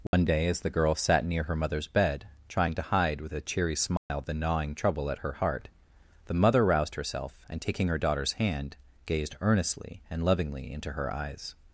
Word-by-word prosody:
One 90 -1 +3
day 80 0 +3
as 90 - 0
the - - -2
girl 80 -1 +3
sat 80 - +4
near 85 -2 -1
her 80 +1 -3
mother's 75 -1 -2
bed, 75 -5 +2 0.2
trying 85 -2 +1
to - - -5
hide 80 -6 +2
with 80 0 -9
a 75 - -4
cheery 85 -1 -1
smile 70 0 -1
the 70 - -6
gnawing 80 -2 -1
trouble 75 -4 0
at 70 - -3
her - - -5
heart, - - -2 0.6
the 80 - -6
mother 110 +7 +6
roused 75 -6 +3
herself - - -6
and 80 +2 -6
taking 95 -1 -1
her 80 - +1
daughter's 75 -2 +1
hand, 70 - -2 0.3
gazed 75 -2 -2
earnestly 100 -5 +1
and 85 0 -4
lovingly 75 -8 0
into 75 0 -7
her 70 -3 -3
eyes. 70 0 -7
80 Hz, 200 wpm, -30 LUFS, 75-85 Hz, 0.6 s, mother